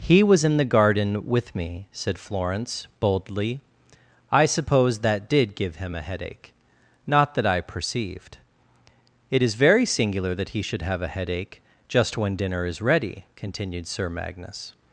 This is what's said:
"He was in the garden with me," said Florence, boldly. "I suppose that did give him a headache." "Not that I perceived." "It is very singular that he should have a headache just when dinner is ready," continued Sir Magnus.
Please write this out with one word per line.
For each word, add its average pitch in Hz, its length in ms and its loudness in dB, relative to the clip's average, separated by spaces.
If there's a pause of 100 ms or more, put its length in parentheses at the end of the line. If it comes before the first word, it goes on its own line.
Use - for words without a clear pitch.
"He 185 200 8
was 196 200 6
in 151 140 4
the 147 80 2
garden 104 600 2
with 120 280 -2
me," 87 360 -6
said - 260 -6
Florence, 98 720 -6 (120)
boldly. 104 600 -2 (680)
"I 147 140 6
suppose 127 540 2
that 107 300 0
did 127 260 2
give 90 200 -4
him 90 200 -8
a 82 80 -6
headache." 87 540 -12 (500)
"Not 147 300 2
that 113 100 0
I 90 160 2
perceived." - 760 -10 (920)
"It 131 140 2
is 110 120 0
very 180 300 6
singular 95 500 -2
that 92 140 -6
he 107 120 -4
should 98 200 -6
have 87 200 -4
a 87 80 -4
headache 90 520 -8 (260)
just - 300 0
when 101 200 -2
dinner 92 280 -2
is 87 160 -6
ready," 113 440 -2 (100)
continued 90 520 -8
Sir 92 220 -6
Magnus. 87 640 -10 (200)